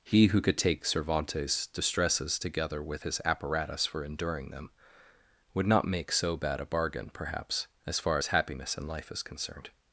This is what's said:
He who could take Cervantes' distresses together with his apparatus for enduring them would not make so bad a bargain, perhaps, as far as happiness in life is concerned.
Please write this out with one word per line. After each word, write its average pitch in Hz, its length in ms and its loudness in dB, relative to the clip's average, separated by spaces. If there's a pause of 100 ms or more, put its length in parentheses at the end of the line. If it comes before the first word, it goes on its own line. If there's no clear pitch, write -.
He 107 240 8
who 95 140 6
could - 160 2
take - 280 2
Cervantes' 76 800 0
distresses - 720 0
together 80 440 -4
with 76 240 -6
his 78 220 -4
apparatus 78 640 0
for 76 180 -4
enduring 76 460 -4
them - 200 -12 (840)
would 95 120 2
not 110 200 6
make 87 260 -2
so 85 240 0
bad 71 240 -2
a - 60 -6
bargain, 80 460 -2
perhaps, - 540 -6 (200)
as 80 120 -2
far 78 200 2
as 69 120 0
happiness 71 480 0
in 73 120 -6
life 78 240 -8
is - 100 -8
concerned. - 480 -10 (220)